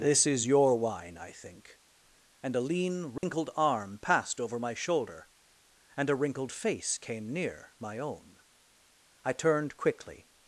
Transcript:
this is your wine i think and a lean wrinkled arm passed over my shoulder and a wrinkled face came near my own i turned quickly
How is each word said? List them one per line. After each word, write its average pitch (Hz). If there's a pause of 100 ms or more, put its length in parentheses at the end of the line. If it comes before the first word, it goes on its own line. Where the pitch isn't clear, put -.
this 147
is 131
your 135
wine 90
i 85
think - (640)
and 131
a 123
lean 175
wrinkled 151
arm 110
passed 151
over 120
my 117
shoulder 113 (680)
and 143
a 143
wrinkled 135
face -
came 110
near 139
my 107
own 110 (840)
i 131
turned 151
quickly - (180)